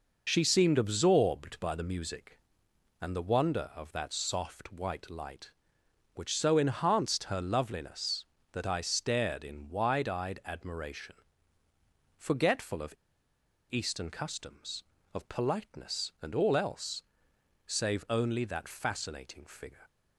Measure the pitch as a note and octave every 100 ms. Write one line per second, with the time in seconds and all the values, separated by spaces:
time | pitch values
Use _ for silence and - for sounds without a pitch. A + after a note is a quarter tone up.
0 | _ _ - F3 D#3 - F3 C#3 G#2 G#2
1 | F3 F3+ G2 C#2+ D2 - E2+ D#2+ E2+ F#2
2 | E2 D2 - - _ _ _ _ _ _
3 | F2 F2+ F2+ A#2+ D#3+ A#2+ C#2 D2 D#2 D#2+
4 | D2+ - - F#2 F2 - - F2 F#2 D#2+
5 | - E2 C#2+ C2+ - _ _ _ _ _
6 | _ - E2+ - D#3 D#3 C#3+ A#2 E3+ A3
7 | B2+ - - F#2+ F2+ A#2+ A#2 F#2+ C#2 -
8 | - - - _ _ F2+ F#2+ F2 - -
9 | - A#2+ G#2+ C#2 C#2 D2 D2 F#2 A#2 C#3
10 | B2+ F2+ F#2 F#2+ - E2+ F2+ E2 D2 C#2
11 | - - _ _ _ _ _ _ _ _
12 | _ _ - C#3 D#3+ A#3+ - F2 D2+ -
13 | _ _ _ _ _ _ _ B2 - -
14 | E2 - D#3 - D2+ D2 - - _ _
15 | _ F#2+ - - B2 F#3+ - - B1+ -
16 | - _ D#2 A2 G#3 D3 F#3+ - - -
17 | _ _ _ _ _ _ - - G#2+ G#2
18 | - A#2 A#2+ A#2 A#2 E2 - - A#2+ G#2
19 | - C#2+ C2 - D2 - C#2 - - _
20 | _